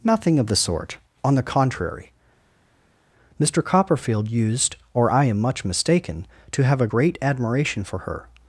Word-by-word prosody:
'Nothing 215 Hz, -, +3 dB
of 125 Hz, -, 0 dB
the 105 Hz, -, -1 dB
sort. -, -, 0 dB, 0.3 s
On 135 Hz, +1 st, +3 dB
the 130 Hz, -, +1 dB
contrary, 135 Hz, -2 st, -2 dB, 1.3 s
Mister 155 Hz, +2 st, +2 dB
Copperfield 135 Hz, -, +1 dB
used 115 Hz, +2 st, 0 dB, 0.2 s
or 120 Hz, -2 st, +3 dB
I 130 Hz, +4 st, +4 dB
am 110 Hz, -6 st, +1 dB
much 125 Hz, -2 st, -2 dB
mistaken 90 Hz, -, 0 dB, 0.2 s
to 140 Hz, -, +1 dB
have 135 Hz, +1 st, +3 dB
a 120 Hz, -, +2 dB
great 120 Hz, +10 st, +1 dB
admiration 130 Hz, -3 st, -1 dB
for -, -, -8 dB
her. -, -, -10 dB
130 Hz, 155 wpm, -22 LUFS, 110-145 Hz, 1.3 s, I